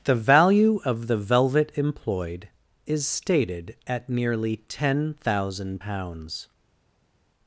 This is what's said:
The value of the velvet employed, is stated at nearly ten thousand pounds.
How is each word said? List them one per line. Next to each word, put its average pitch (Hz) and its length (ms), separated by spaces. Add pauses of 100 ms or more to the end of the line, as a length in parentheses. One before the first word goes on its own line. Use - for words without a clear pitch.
The 135 100
value 185 680
of 117 220
the 113 120
velvet 127 580
employed, 95 760 (380)
is 151 200
stated 92 680 (100)
at 123 240
nearly 117 580
ten 147 460
thousand 98 720
pounds. 90 720 (1000)